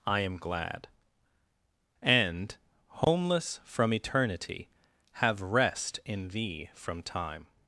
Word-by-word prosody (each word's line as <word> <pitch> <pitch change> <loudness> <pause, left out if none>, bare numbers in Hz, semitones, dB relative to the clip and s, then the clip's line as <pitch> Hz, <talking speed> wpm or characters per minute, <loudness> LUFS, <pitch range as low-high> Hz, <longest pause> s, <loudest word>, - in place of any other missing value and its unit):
I 100 0 +3
am 95 -2 -3
glad, 85 -1 -5 1.1
And, 105 -5 +5 0.3
homeless 175 +1 +1
from 115 -2 +2
Eternity, 110 -2 -1 0.4
have 110 -3 +2
rest 115 +8 +2
In 95 -3 -6
thee 100 -5 -5
from 85 0 -8
Time. 80 -4 -6
100 Hz, 100 wpm, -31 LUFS, 90-120 Hz, 1.1 s, And